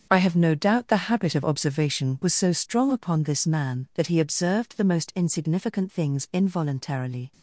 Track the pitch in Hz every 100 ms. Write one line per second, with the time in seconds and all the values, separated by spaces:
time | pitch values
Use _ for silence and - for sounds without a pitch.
0 | _ 190 185 170 170 156 202 233 - 208
1 | - 226 170 147 143 143 151 139 151 -
2 | 131 131 180 - 185 165 - 233 269 254
3 | - 160 151 143 165 156 135 127 131 -
4 | 160 165 156 - 175 208 240 - 196 170
5 | - - 170 - 156 180 233 202 185 -
6 | 151 139 - 180 196 175 147 135 - 135
7 | 127 123 123 _